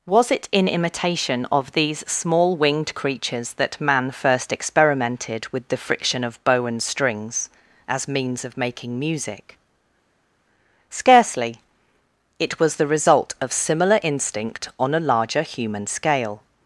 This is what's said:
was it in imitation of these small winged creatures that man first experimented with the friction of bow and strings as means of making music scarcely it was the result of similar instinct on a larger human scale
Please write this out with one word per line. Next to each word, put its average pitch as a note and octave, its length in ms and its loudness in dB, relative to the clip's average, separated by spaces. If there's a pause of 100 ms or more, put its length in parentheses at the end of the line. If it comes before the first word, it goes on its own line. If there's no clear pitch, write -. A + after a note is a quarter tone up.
was A3 240 4
it - 200 -2
in F#3+ 160 4
imitation E3+ 840 -2
of C#3 220 0
these D3+ 340 -2
small F3 500 0
winged D3 380 0
creatures B2 580 -6
that - 260 -4
man C#3 300 0
first B2+ 420 0
experimented B2 1000 0
with B2 180 -8
the B2+ 100 -2
friction - 460 -4
of A#2 200 -8
bow B2+ 220 4
and A#2 160 -4
strings A2+ 680 -4 (380)
as C3+ 200 -4
means C3 360 -4
of B2 140 -10
making B2 400 -4
music C#3+ 600 -8 (1300)
scarcely E3+ 720 4 (760)
it - 200 -4
was D#3+ 180 2
the D#3 100 2
result D3+ 560 4
of B2+ 100 -4
similar F#3 500 2
instinct B2+ 680 -4 (100)
on C3+ 160 0
a E3 60 0
larger C3 420 0
human G#2+ 420 -6
scale A2+ 580 -2 (240)